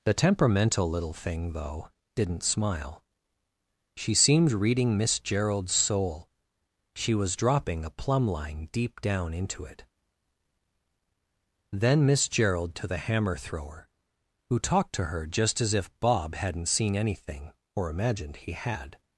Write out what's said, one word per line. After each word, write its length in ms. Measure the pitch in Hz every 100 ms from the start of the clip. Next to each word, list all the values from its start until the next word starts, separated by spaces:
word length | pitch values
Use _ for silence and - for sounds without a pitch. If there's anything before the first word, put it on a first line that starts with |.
The 100 | -
temperamental 720 | 104 170 202 135 98 110 - 85
little 240 | 85 82
thing, 400 | 78 90 82 85
though, 360 | 80 76 76 - _ _
didn't 280 | - 95 85
smile. 600 | - - 104 85 80 80 _ _ _ _ _ _ _ _ _
She 200 | - -
seemed 360 | 107 - 151 165
reading 460 | 107 104 127 123 101
Miss 220 | 110 -
Gerald's 540 | - 98 107 101 92
soul. 540 | - - 101 92 78 - _ _ _ _ _ _
She 180 | - -
was 220 | 107 98
dropping 500 | - 117 131 - 82
a 60 | 80
plumb 360 | - - 135 117
line 400 | 80 76 76 78
deep 280 | 113 120 -
down 300 | 101 95 85
into 300 | 82 95 -
it. 220 | - - - _ _ _ _ _ _ _ _ _ _ _ _ _ _ _ _ _ _
Then 340 | 98 117 151
Miss 220 | 139 139 -
Gerald 460 | - 107 87 85 -
to 100 | -
the 120 | 87
hammer 380 | - 110 101 87
thrower, 540 | - 80 71 76 - _ _ _ _ _ _
who 100 | 120
talked 340 | - 180 - -
to 100 | 82
her 200 | 82 80
just 340 | 113 110 -
as 140 | 113
if 160 | 104 - _
Bob 360 | 117 110 80 82
hadn't 320 | 98 82 82
seen 280 | - 110 98
anything, 580 | 110 95 - 71 73 _ _ -
or 140 | 85
imagined 460 | 78 117 98 76 76
he 160 | -
had. 460 | 85 123 107 73 - _